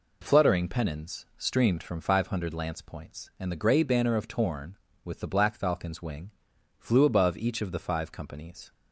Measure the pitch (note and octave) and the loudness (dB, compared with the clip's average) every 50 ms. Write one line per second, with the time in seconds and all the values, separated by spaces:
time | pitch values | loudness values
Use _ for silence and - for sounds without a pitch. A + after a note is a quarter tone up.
0 | _ _ _ _ - - C#3 D3 D3+ C3 G2 F2+ F2 E2+ - B2+ A#2 F2+ D2+ D2+ | _ _ _ _ 0 4 6 6 8 6 4 4 0 0 0 0 0 0 -2 -4
1 | D#2 E2 - - - _ _ _ - - - C3 B2+ G#2+ F2 E2 - - F2 E2 | -10 -12 -14 -16 -18 _ _ _ -10 -2 2 2 4 4 2 0 -4 -6 -8 -4
2 | - - F#2+ F#2+ F#2 - G#2 F2+ E2+ E2 D#2+ E2 D#2+ D#2+ D#2+ - - - - D#2 | 0 2 2 2 2 0 -4 -4 -2 -4 -4 -4 -4 -6 -6 -10 -12 -14 -14 -14
3 | D#2+ - - - - - _ _ F#2+ F2+ F2 D2+ G#2 G#2+ C3 D3+ D#3+ C3 B2+ A#2+ | -14 -14 -16 -18 -18 -18 _ _ -6 -6 -4 0 2 4 4 4 2 2 2 2
4 | A#2+ A#2+ A#2 A2 - - - - A2 F2+ D#2 C#2+ C#2 F2 G2+ _ _ _ _ _ | 2 2 0 0 -2 -4 -2 0 0 0 0 -4 -8 -10 -14 _ _ _ _ _
5 | _ F2 E2+ - - D#2+ F2 G2 G#2 G#2+ - - - F#2 F2 - - E2+ D#2+ - | _ -10 -6 -6 -6 -2 2 2 2 2 0 -2 -2 -2 -2 -2 -4 -8 -8 -8
6 | - D#2+ D2 D2 F2 G#2 _ _ _ _ _ _ _ _ _ _ _ - A#2 C3 | -8 -8 -8 -10 -12 -14 _ _ _ _ _ _ _ _ _ _ _ 2 4 4
7 | C#3+ D3 A2+ G2+ F#2 F2+ E2+ - A2 A#2 A2+ - G#2+ F#2+ F2 E2+ - - E2+ D#2+ | 4 6 6 4 4 4 2 0 -4 -4 -2 -4 -6 -4 -4 -6 -4 -2 -4 -4
8 | D#2+ - - - D#2 - - D2 D#2+ F2 E2+ - - - _ _ _ _ | -4 -6 -8 -12 -10 -10 -10 -12 -12 -14 -16 -18 -20 -20 _ _ _ _